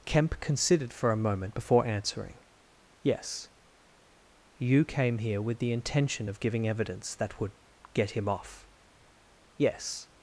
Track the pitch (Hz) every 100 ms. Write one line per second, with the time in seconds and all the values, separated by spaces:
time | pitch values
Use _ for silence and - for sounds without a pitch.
0 | - 156 160 - - 139 - 175 123 -
1 | 120 110 110 98 95 - - 120 117 104
2 | - - 95 - - _ _ _ _ _
3 | 143 113 - - - - - _ _ _
4 | _ _ _ _ - - 123 135 160 143
5 | 127 117 110 101 107 113 120 117 - 147
6 | 143 - 107 98 117 113 110 107 104 95
7 | - - 107 - 98 - _ _ - -
8 | 101 117 101 98 - - - - - -
9 | - _ - _ _ - 135 - - -
10 | - -